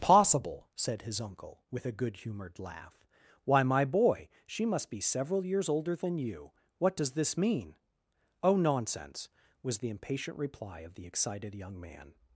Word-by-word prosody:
Possible!" 180 -8 +7
said - - -2
his 110 0 -3
uncle, 100 -6 -13
with 125 +1 -7
a 125 - -2
good 115 -2 -4
humored 100 -5 -11
laugh." - - -13 0.4
Why, 135 0 +7
my 130 +2 +4
boy, 195 - +3 0.2
she 220 - -3
must 190 -9 -1
be 115 - -9
several 140 - 0
years 190 -1 0
older 155 +3 0
than 175 +1 -3
you! 100 - -7 0.3
What 185 +2 +3
does 150 -6 -1
this 155 +3 0
mean?"" 160 - 0 0.7
Oh, 190 +2 +6
nonsense!" 140 - -1 0.3
was 125 -4 -1
the 120 +3 -5
impatient 135 +9 -6
reply 110 - -8
of 85 +3 -16
the 90 - -14
excited 100 +3 -2
young 95 -1 -12
man. 75 -5 -17
130 Hz, 170 wpm, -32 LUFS, 100-165 Hz, 0.7 s, Possible